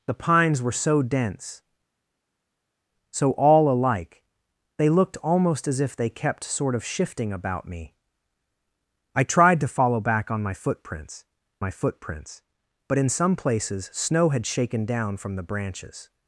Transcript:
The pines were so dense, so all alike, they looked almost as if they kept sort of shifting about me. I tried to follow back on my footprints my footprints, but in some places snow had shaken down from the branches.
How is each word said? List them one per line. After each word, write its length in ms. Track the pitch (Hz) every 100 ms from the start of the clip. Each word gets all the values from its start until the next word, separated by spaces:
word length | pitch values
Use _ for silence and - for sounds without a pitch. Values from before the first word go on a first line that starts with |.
| -
The 60 |
pines 480 | 123 - 165 165 143
were 100 | 123
so 300 | - 160 151
dense, 600 | 123 135 113 - - - _ _ _ _ _ _ _ _ _ _ _ _ _ _ _
so 200 | - 139
all 400 | - 139 156 151
alike, 520 | 123 127 104 82 _ _ _ _ _ _ -
they 120 | 151
looked 280 | 170 185 -
almost 500 | 147 180 180 147 -
as 120 | 131
if 180 | 139 -
they 120 | 117
kept 340 | - 151 -
sort 320 | - - 139
of 100 | 123
shifting 480 | - - 180 - 110
about 340 | 95 95 90 -
me. 280 | 85 80 _ _ _ _ _ _ _ _ _ _ _ _
I 80 | 127
tried 380 | 131 - 175 170
to 60 | 143
follow 340 | - 127 120
back 280 | 113 110 -
on 140 | 110
my 100 | 104
footprints 720 | 95 139 - - 80 73 - _ _ _ _
my 100 | 98
footprints, 720 | - 139 - - 78 - - _ _ _ _ _
but 100 | 139
in 100 | 135
some 280 | - 175 185
places 540 | 139 110 - 98 92
snow 380 | - - 165 170
had 160 | 139 107
shaken 400 | - 123 117 107
down 320 | 120 107 98
from 180 | 104 95
the 80 |
branches. 640 | 87 104 98 92 - - - _